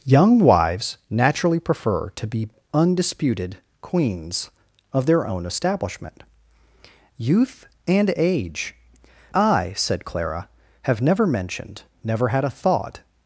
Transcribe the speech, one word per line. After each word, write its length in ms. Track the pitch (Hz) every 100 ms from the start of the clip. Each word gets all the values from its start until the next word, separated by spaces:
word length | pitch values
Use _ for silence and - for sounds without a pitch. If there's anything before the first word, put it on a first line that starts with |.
Young 360 | 131 131 196 240
wives 580 | 156 87 82 92 - - _
naturally 500 | 113 127 - 175 165
prefer 500 | - - 113 87 - -
to 120 | 110
be 220 | 110 110 _ _
undisputed 840 | 147 170 180 180 - 143 101 92 101 _ _
queens 680 | - 180 135 90 80 87 - _ _ _ _
of 120 | 135 131
their 200 | 165 120
own 200 | 92 87
establishment."" 800 | - 180 196 95 - - _ - _ _ _ _ _ - _ _ -
Youth 480 | 117 196 254 - - _ -
and 280 | 190 208 -
age!" 600 | 170 175 90 78 - - _ _ _ _ _ 180
"I," 360 | 214 147 87 95
said 280 | - 87
Clara, 440 | - 85 82 82 - _ _ _
"have 200 | - 110
never 240 | 135 190 208
mentioned, 560 | 110 90 - - 101 - _
never 260 | 110 110 123
had 160 | 135
a 60 | 139
thought 500 | - 185 143 80 - _ _